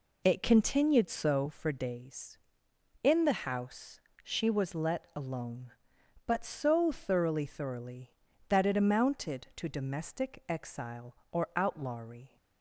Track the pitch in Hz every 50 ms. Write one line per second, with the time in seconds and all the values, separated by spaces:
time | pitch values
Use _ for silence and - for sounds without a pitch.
0 | _ _ _ _ _ 185 175 190 - - 233 220 - - - 277 294 302 302 254
1 | 190 - - - - 151 143 139 139 147 - - - 160 143 127 131 123 123 123
2 | 123 131 - - - - - _ _ _ _ _ _ _ _ _ _ _ _ -
3 | - 269 320 339 330 311 220 - - 135 127 123 127 127 - - - - - _
4 | _ _ _ - _ - - - 220 226 214 208 196 170 - 160 156 160 170 -
5 | - _ _ 151 135 131 131 123 120 120 117 123 127 120 - _ _ _ _ _
6 | _ _ _ - _ - 233 226 - - - - - 294 311 339 339 330 - -
7 | - - 190 180 170 165 156 156 147 143 - - 143 135 123 120 120 123 123 127
8 | 127 _ _ _ _ _ _ _ - _ 208 190 185 202 196 202 202 202 208 220
9 | 240 269 277 - - 165 139 123 - - _ - - 160 - 143 131 135 139 147
10 | 170 - - - 262 262 - - _ - 170 160 - - - - 123 117 117 120
11 | 120 120 - _ _ _ - 170 170 - _ 175 190 202 - 156 139 127 120 117
12 | 113 113 117 120 127 135 _ _ _ _ _ _